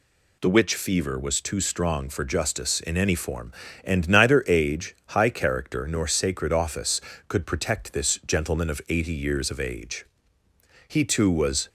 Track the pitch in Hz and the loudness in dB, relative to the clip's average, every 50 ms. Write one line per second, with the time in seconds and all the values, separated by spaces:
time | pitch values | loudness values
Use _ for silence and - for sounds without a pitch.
0 | _ _ _ _ _ _ _ _ - 92 92 113 110 - - - - - 95 87 | _ _ _ _ _ _ _ _ 2 6 6 6 6 6 -2 -4 -2 0 0 0
1 | 73 71 65 65 67 69 - - _ - 104 98 92 - - - 87 85 80 71 | 0 -2 -6 -4 -4 -4 -4 -4 _ -4 -4 -2 -2 -2 -2 0 0 0 0 -2
2 | 67 69 - - 71 64 - 85 78 - - - 65 - - - - - 82 87 | -4 -6 -6 -6 -6 -2 -2 0 0 0 -4 -4 -4 -4 -4 -4 -4 -2 0 0
3 | 98 101 90 85 - - 67 58 58 60 - - - - - - - - 95 92 | 2 2 0 -2 -2 -6 -8 -8 -10 -14 -16 -18 -18 -18 -20 -14 -4 0 0 0
4 | 85 82 101 104 113 120 143 135 - - 87 82 76 71 73 76 - - - _ | 2 6 6 6 8 8 6 4 6 4 4 4 4 2 -2 -4 -6 -12 -16 _
5 | _ - - 104 107 117 - - - 71 65 62 65 - - 62 67 78 80 80 | _ -4 2 2 2 2 2 0 0 0 0 -2 -6 -6 -6 -6 -6 -4 -4 -4
6 | 80 78 - - - 95 90 - 82 76 80 82 82 78 - 67 57 - - - | -2 -2 0 0 0 -2 -2 -2 -2 0 2 0 0 0 -4 -6 -4 -4 -4 -4
7 | - - - - _ _ - 101 78 - - - - - 110 - - - - 73 | -6 -10 -20 -20 _ _ -2 -2 -2 -2 -6 -4 -2 -4 -4 -4 -4 -6 -6 -2
8 | 71 - - - - - - 82 78 - 80 80 85 80 76 - - - 82 85 | -2 -2 -2 -2 -2 -2 -2 0 0 0 0 0 0 -2 -4 -6 -4 -2 -2 -2
9 | 80 87 82 73 69 71 73 69 67 - 67 65 67 64 60 55 58 - - - | 0 -2 -4 -4 -2 -2 -2 -2 -2 -4 -6 -6 -6 -6 -6 -10 -10 -12 -14 -14
10 | - _ _ _ _ _ _ _ _ _ _ _ _ _ _ - _ _ - 156 | -14 _ _ _ _ _ _ _ _ _ _ _ _ _ _ -20 _ _ 0 0
11 | 147 - - - 107 95 87 78 73 69 67 - - - | 2 2 2 4 4 4 4 4 2 2 0 -2 -4 -2